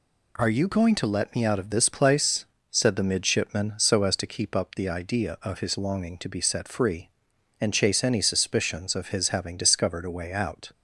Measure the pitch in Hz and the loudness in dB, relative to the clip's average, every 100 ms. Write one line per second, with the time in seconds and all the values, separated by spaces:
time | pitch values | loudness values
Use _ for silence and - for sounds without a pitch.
0 | _ _ _ - 117 110 196 214 226 214 | _ _ _ 0 2 2 2 4 4 4
1 | 107 101 - 123 110 101 101 104 - - | 2 0 0 0 2 0 0 0 0 4
2 | 139 143 - - - _ _ - 113 98 | 4 4 2 -2 -8 _ _ 2 2 2
3 | 95 92 - - 98 104 104 104 - 110 | 0 0 2 0 0 -2 -4 0 2 4
4 | 98 92 - - 104 98 90 - 95 85 | 2 0 -4 -6 -2 -2 -4 -4 -4 -4
5 | 90 120 95 85 101 92 95 - 98 98 | -4 -2 -2 -6 -8 -6 -6 -4 -2 -4
6 | 87 90 98 92 - 90 - - 120 85 | -6 -10 -8 -4 -2 -4 -8 0 0 0
7 | - _ _ _ _ _ 110 - 110 95 | -10 _ _ _ _ _ -2 2 2 2
8 | 127 117 - - - 117 - 85 92 95 | 0 0 0 0 0 0 -2 -6 -6 -6
9 | - 98 90 98 87 90 - - 101 85 | -4 -2 0 -2 -4 -2 0 2 0 -2
10 | 90 87 85 95 87 - - _ | -6 -8 -6 -4 -4 -6 -18 _